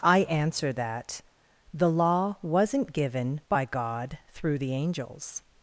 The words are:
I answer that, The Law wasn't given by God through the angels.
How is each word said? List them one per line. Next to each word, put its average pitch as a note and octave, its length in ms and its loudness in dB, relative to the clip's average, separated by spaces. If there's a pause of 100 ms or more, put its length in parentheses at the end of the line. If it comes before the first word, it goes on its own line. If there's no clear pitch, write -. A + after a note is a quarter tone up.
I F3 220 6
answer D3+ 500 0
that, A#2 480 -6 (520)
The E3+ 160 4
Law F3 520 2
wasn't G#3 520 2
given C3 560 -2
by C#3 160 2
God A#2+ 520 -6 (160)
through D3 260 -2
the C3 140 -2
angels. C#3+ 720 -6 (200)